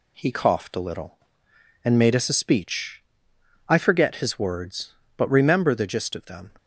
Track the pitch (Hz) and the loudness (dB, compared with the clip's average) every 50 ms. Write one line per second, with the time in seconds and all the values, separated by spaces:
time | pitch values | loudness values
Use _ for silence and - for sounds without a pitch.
0 | _ _ _ - - 135 - - - 113 87 80 - - - 92 90 90 82 - | _ _ _ -6 -6 -6 -4 2 2 2 2 2 -4 -10 -10 -8 -6 -6 -8 -8
1 | 78 - _ _ _ _ _ _ _ _ _ _ _ _ _ _ _ 120 120 120 | -10 -14 _ _ _ _ _ _ _ _ _ _ _ _ _ _ _ 2 4 6
2 | 117 117 113 127 - - - - - - 147 101 85 - - - - - - - | 6 4 4 2 -2 -2 -4 -4 0 0 0 0 0 -6 -8 -8 -8 -10 -16 -20
3 | _ _ _ _ _ _ _ _ _ _ _ _ _ - 160 165 - - 185 170 | _ _ _ _ _ _ _ _ _ _ _ _ _ 0 0 2 2 2 4 4
4 | 156 - - - 131 117 - - 107 92 90 87 90 90 - - - - _ _ | 2 0 0 -6 -8 -8 -4 -4 -4 -4 -4 -6 -8 -10 -12 -14 -14 -14 _ _
5 | _ _ _ - 123 - 135 139 139 147 170 190 185 156 123 104 107 95 - 110 | _ _ _ -4 0 2 4 4 4 4 2 2 2 0 0 0 -4 -4 -4 -6
6 | - - - - _ - 92 90 92 101 _ _ _ | -6 -6 -12 -12 _ -14 -16 -16 -16 -20 _ _ _